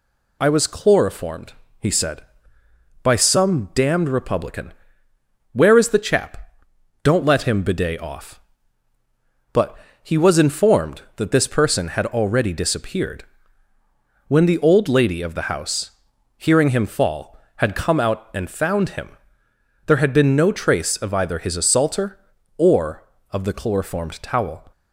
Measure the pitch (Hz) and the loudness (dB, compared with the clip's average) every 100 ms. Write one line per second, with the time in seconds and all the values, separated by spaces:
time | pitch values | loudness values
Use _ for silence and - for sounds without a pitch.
0 | _ _ _ _ 143 151 - - 208 202 | _ _ _ _ 0 2 -2 0 4 4
1 | 98 - 82 85 - - _ _ 107 - | 4 -2 -10 -10 -16 -20 _ _ -4 -2
2 | 80 71 - _ _ _ _ _ _ _ | -4 -8 -20 _ _ _ _ _ _ _
3 | 127 120 - 185 190 165 98 - 135 175 | 0 2 2 2 2 0 -2 -2 0 0
4 | 160 127 - 92 76 - 69 - _ _ | 0 -4 -4 -6 -6 -12 -14 -20 _ _
5 | _ _ _ _ _ 113 180 233 220 208 | _ _ _ _ _ 2 6 6 4 0
6 | - 151 - - - _ _ _ _ _ | 0 -4 -4 -18 -20 _ _ _ _ _
7 | 139 170 143 135 - 104 92 90 85 82 | 0 2 2 0 2 0 0 -2 -4 -4
8 | 80 69 - - _ _ _ _ _ _ | -10 -14 -18 -20 _ _ _ _ _ _
9 | _ _ _ _ _ - - - - _ | _ _ _ _ _ -2 -2 -6 -20 _
10 | - 160 180 165 151 - 226 151 78 - | -4 2 4 4 2 2 2 2 0 -12
11 | - - 104 135 - - 151 - 85 - | -20 -8 0 0 0 0 0 -2 -4 -6
12 | 101 117 101 120 110 85 85 87 - 190 | -4 -2 -2 0 -2 -4 -6 -6 -8 -6
13 | - - - _ _ _ _ _ _ _ | -6 -8 -20 _ _ _ _ _ _ _
14 | _ _ _ 147 175 170 151 196 208 127 | _ _ _ 4 4 4 4 4 4 2
15 | 117 85 85 82 - 73 78 - - _ | 2 -2 -6 -6 -6 -8 -6 -8 -10 _
16 | _ _ _ _ - 160 147 123 104 - | _ _ _ _ 2 4 4 0 -2 -2
17 | 113 76 - - _ - 113 95 - 156 | -2 -2 -14 -20 _ -4 -4 -2 -2 0
18 | 117 110 - 101 90 - 160 202 185 - | 0 -4 -6 -10 -10 -6 -2 0 -2 -6
19 | 67 - _ _ _ _ _ _ - 147 | -14 -20 _ _ _ _ _ _ 0 2
20 | 147 135 143 135 180 208 - 101 78 - | 2 2 4 4 2 0 0 0 -2 -6
21 | 104 98 90 85 92 87 - 123 151 - | -4 -2 -2 -4 -6 -4 0 0 0 -2
22 | 196 - _ _ _ - 175 123 78 - | -6 -8 _ _ _ 0 4 4 0 -10
23 | _ _ _ 98 98 - 113 98 95 90 | _ _ _ -6 -4 -4 -4 -4 -4 -8
24 | 82 - - 123 90 78 - _ _ | -8 -12 -4 -4 -4 -10 -20 _ _